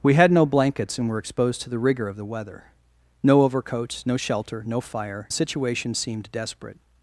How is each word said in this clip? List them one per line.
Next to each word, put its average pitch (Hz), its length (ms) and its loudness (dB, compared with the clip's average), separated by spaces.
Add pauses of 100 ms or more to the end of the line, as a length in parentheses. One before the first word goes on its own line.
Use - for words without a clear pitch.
We 143 120 6
had 175 160 8
no 165 160 6
blankets 135 500 0
and 120 100 -2
were 110 120 -2
exposed 123 420 -2
to - 80 -12
the 123 80 -6
rigor 123 300 0
of 98 80 -10
the 104 100 -10
weather; 104 380 -12 (580)
no 139 220 8
overcoats, 123 600 -2
no 127 120 0
shelter, 110 480 -4
no 117 160 -4
fire, 104 480 -10
the - 40 -12
situation 123 640 -4
seemed 110 380 -6
desperate. 110 460 -10 (240)